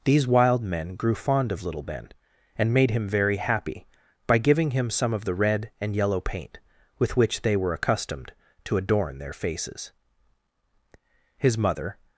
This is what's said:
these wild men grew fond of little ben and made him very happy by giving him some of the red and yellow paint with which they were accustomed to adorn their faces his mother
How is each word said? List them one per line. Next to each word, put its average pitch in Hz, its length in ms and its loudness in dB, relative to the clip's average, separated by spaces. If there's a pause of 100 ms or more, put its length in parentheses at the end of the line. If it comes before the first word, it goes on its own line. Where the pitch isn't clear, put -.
these 139 240 4
wild 123 360 4
men 87 320 -4
grew 113 200 0
fond 135 360 -2
of 87 120 -6
little 78 200 -6
ben 64 260 -10 (480)
and 113 160 2
made 131 180 4
him 107 180 -2
very 101 280 2
happy - 480 -4 (420)
by 117 100 6
giving 147 340 4
him 123 180 0
some 117 240 -2
of 104 120 -4
the 98 80 0
red 104 380 0 (100)
and 104 140 -4
yellow 101 260 0
paint - 380 -6 (380)
with - 200 0
which 117 240 2
they 107 160 0
were 92 160 0
accustomed 78 580 -4 (340)
to 110 120 0
adorn 92 420 0
their 71 140 -10
faces - 580 -8 (1500)
his 117 200 2
mother 90 420 -2 (180)